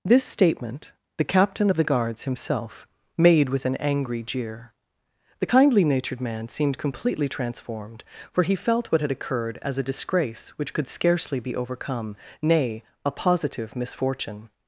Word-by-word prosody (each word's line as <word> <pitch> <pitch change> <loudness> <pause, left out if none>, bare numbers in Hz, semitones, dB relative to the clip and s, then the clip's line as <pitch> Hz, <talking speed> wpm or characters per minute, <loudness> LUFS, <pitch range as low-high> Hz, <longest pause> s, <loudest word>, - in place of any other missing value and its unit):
This 250 +4 +6
statement 150 - 0 0.2
the 155 - +3
captain 195 +4 +3
of 190 - +4
the 160 -2 +1
guards 115 -4 0
himself 125 -3 -4 0.3
made 165 -5 +7
with 135 0 -2
an 130 0 +1
angry 140 -5 -1
jeer. 115 -1 -6 0.7
The - - +1
kindly 255 - +6
natured 130 -3 0
man 115 -2 -5
seemed 145 -3 -1
completely 145 - -2
transformed, 115 -3 -7 0.3
for 180 - +2
he 195 +3 +1
felt 230 +4 0
what 160 - +5
had 150 -2 -1
occurred 120 -3 -4
as 135 -1 -4
a 135 -1 -2
disgrace 135 -3 -1
which 150 - -4
could 140 -4 -2
scarcely 170 -6 +1
be 125 +1 -6
overcome, 125 -4 -5 0.2
nay, 135 -9 +2 0.2
a 145 - +2
positive 145 - -1
misfortune. 125 -3 -4
135 Hz, 155 wpm, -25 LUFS, 120-160 Hz, 0.7 s, made